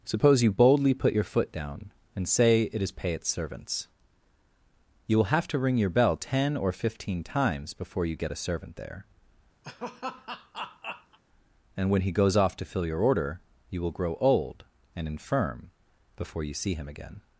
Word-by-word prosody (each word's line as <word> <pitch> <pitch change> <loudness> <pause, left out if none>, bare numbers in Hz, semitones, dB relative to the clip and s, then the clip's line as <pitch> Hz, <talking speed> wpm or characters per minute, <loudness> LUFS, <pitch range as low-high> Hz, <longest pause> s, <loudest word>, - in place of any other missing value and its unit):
Suppose 125 +4 +5
you 115 -2 +5
boldly 135 +5 +6
put 130 - +1
your 105 -1 +2
foot - - -1
down, 80 +8 -9 0.2
and 90 -3 -4
say 115 -2 +5
it 110 - -3
is 95 0 -2
pay 90 -2 -4
its 80 - -6
servants? - - -4 1.2
You 110 - +2
will 110 - +5
have 155 +7 +1
to 145 - -1
ring 130 -2 +1
your 100 -4 +2
bell 120 +5 +4
ten 140 +2 -1
or 95 -8 0
fifteen 100 -3 -5
times 80 - -2
before 85 - -4
you 80 -1 -4
get - - -5
a - - -8
servant - - -6
there; - - -13 2.7
and 95 0 -1
when 100 -1 +3
he 95 - -1
goes 100 +2 +3
off 95 -3 +4
to - - -8
fill 90 -2 -4
your 80 -1 -3
order 75 +6 +1 0.3
you 90 - -5
will 85 -2 -3
grow 85 -2 -3
old 135 +1 +1 0.3
and 80 -2 -6
infirm 75 0 -3 0.5
before 80 - -7
you 75 -1 -6
see 95 +4 -3
him 75 -3 -9
again. 75 - -14
100 Hz, 175 wpm, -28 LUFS, 85-120 Hz, 2.7 s, boldly